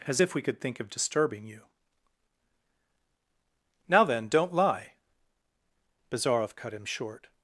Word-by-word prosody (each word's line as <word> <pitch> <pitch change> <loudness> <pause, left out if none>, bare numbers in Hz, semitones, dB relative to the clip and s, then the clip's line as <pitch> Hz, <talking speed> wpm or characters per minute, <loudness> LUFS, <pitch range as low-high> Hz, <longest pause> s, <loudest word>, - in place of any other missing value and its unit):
as 140 +4 +2
if 185 -1 +4
we 145 - -2
could - - -4
think 125 -3 -6
of 110 -4 -9
disturbing 110 -8 -1
you!" 110 +1 -17 2.3
"Now 200 +5 +8
then, 115 - -2
don't 170 +7 +2
lie!" 190 +3 +1 1.2
Bazarov 115 -3 0
cut 115 -2 -11
him 105 -1 -13
short. 110 +2 -8
120 Hz, 130 wpm, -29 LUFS, 110-170 Hz, 2.3 s, Now